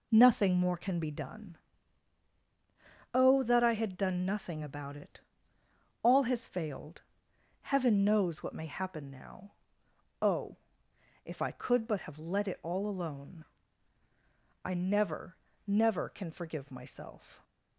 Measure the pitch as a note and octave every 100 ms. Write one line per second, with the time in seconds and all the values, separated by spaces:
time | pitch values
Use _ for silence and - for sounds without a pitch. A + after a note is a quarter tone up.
0 | _ A3 B3 - G3 F3+ F3+ F3 - F3
1 | D#3 D3 C#3+ - - E3 _ _ _ _
2 | _ _ _ _ _ _ _ _ - -
3 | - C4 C4 C4+ A#3 A#3+ A#3 G#3+ A3 F#3
4 | F#3+ F3+ F3+ G3+ - D#3 D3 D3 C#3+ C#3+
5 | - - _ _ _ _ _ _ _ _
6 | A#3+ C4 A#3+ A#3+ - F3+ D#3 C3+ C#3+ -
7 | _ _ _ _ _ _ - C4+ B3 G3+
8 | G3+ G#3+ F3+ D#3 - D#3 D#3+ - F#3+ D#3
9 | C#3 C3 B2+ A#2+ G3+ _ _ _ _ _
10 | _ _ G#3+ E3 A#2 - _ _ _ _
11 | _ _ - F3 C3+ - - A#3+ A3 G3+
12 | - D3 D#3+ G3 G3+ - D#3+ F#3 G#3 F#3+
13 | E3+ C#3+ C#3 D#3+ - _ _ _ _ _
14 | _ _ _ _ _ _ - F3+ F#3 G3+
15 | G3 A#2 - - _ _ - G3+ A3+ F#3
16 | C3 - E3 - E3 D3+ C3+ B2+ B2+ -
17 | - - - - _ _ _